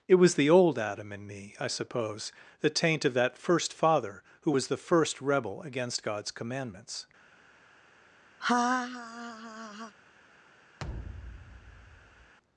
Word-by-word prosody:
It - - +9
was 180 -1 +7
the 145 -2 +4
old 170 -6 +7
Adam 105 -1 -6
in 100 0 -14
me, 100 0 -15
I - - -3
suppose, 110 -2 -5 0.3
the 150 - +2
taint 155 -1 +2
of 145 - +2
that 125 0 +1
first 170 -3 +1
father 150 -12 +1 0.2
who 160 - 0
was 135 -4 +1
the - - -2
first 165 -5 +1
rebel 140 +1 -2
against 125 -4 -5
God's 105 -1 -5
commandments. 120 -3 -9
130 Hz, 110 wpm, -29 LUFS, 105-155 Hz, 0.3 s, It